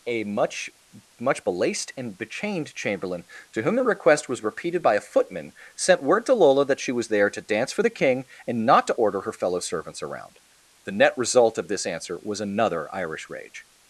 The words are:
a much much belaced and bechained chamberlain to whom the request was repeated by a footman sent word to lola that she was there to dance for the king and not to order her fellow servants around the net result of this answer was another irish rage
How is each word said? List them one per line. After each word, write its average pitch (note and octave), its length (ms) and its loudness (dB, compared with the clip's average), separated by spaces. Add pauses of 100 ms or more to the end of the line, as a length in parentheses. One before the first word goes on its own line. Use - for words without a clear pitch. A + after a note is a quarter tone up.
a A#2 180 -4
much G#2 460 -4 (520)
much C#3 240 -2
belaced G#2+ 500 -2
and C3+ 220 -10
bechained G#3 560 -8
chamberlain F2+ 500 -6 (300)
to A#2 80 -2
whom F3 160 0
the C4 60 0
request F3 440 4
was A2 160 -6
repeated E3+ 380 -4
by A#2+ 140 4
a G2+ 60 0
footman - 520 -2 (240)
sent - 260 4
word F#3 220 2
to C#4+ 80 4
lola C#3+ 320 6
that C3 160 0
she - 100 -4
was A#2+ 160 -2
there G2+ 220 4
to G#2 100 -6
dance G#2+ 320 -2
for - 100 -2
the A3+ 120 2
king C3 340 0 (220)
and A#2 180 -2
not D3+ 220 6
to F#3+ 80 -2
order G2 300 0
her G#2+ 100 -6
fellow F2+ 260 -2
servants D#2+ 420 -8
around C2 380 -12 (460)
the G2+ 80 -10
net C3 260 2
result A#2 400 2
of F#2+ 80 -6
this F#2+ 220 -6
answer E2+ 340 -8
was G#2 180 -8
another G2 540 -2
irish E2 340 -8
rage - 380 -16 (240)